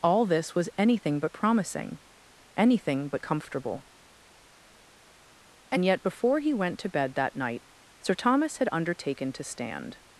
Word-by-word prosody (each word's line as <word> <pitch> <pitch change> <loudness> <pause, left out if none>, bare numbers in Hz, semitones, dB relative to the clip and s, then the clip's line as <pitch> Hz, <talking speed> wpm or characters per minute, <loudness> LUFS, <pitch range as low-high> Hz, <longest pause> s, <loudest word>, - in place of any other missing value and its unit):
All 190 +8 +6
this 165 -4 0
was 175 -1 +1
anything 195 -9 +3
but 155 +1 -2
promising, 215 -4 0 0.6
anything 180 - +3
but - - -5
comfortable; 155 -1 -5 1.9
and 180 - +3
yet 190 0 +4
before 240 +9 +2
he 305 -1 +1
went 180 -7 -1
to 210 - -5
bed 135 -5 -1
that 135 - 0
night 120 -3 -4 0.4
Sir 190 - +1
Thomas 270 +9 +2
had 260 - +1
undertaken 165 -5 -2
to - - -10
stand. - - -8
180 Hz, 140 wpm, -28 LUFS, 150-225 Hz, 1.9 s, All